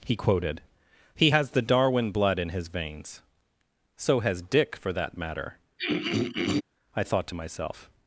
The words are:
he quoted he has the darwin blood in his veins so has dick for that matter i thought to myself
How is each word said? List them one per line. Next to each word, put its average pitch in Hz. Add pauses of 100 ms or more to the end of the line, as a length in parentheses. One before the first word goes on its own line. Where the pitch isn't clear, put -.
he 117
quoted 87 (520)
he 156
has 147
the 123
darwin 127
blood 98
in 85
his 87
veins 78 (760)
so 131
has 92
dick 135
for 95
that 85
matter 80 (1400)
i 104
thought 95
to -
myself 82 (180)